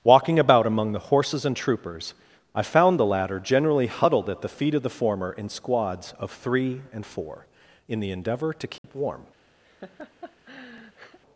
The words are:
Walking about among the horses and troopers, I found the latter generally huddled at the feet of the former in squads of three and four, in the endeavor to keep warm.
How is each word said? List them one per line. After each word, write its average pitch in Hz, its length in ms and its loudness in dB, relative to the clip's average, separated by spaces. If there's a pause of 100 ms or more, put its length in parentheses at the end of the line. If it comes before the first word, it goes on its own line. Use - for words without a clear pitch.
Walking 131 360 6
about 127 260 6
among 107 280 0
the 101 60 -4
horses 139 460 0
and 131 100 0
troopers, 87 600 -4 (400)
I 107 80 0
found 170 360 4
the 113 60 4
latter 95 340 0
generally 131 480 0
huddled 113 420 2
at 92 120 -6
the 107 80 -8
feet 147 240 -4
of 147 80 0
the 123 80 -6
former 98 440 -4
in 101 140 -12
squads 101 720 -6
of - 120 -10
three 127 500 -4 (100)
and 107 140 -12
four, 80 400 -12 (420)
in 113 120 -4
the 101 120 -6
endeavor 117 420 -6
to - 140 -10
keep - 280 -18
warm. 135 300 -8 (2000)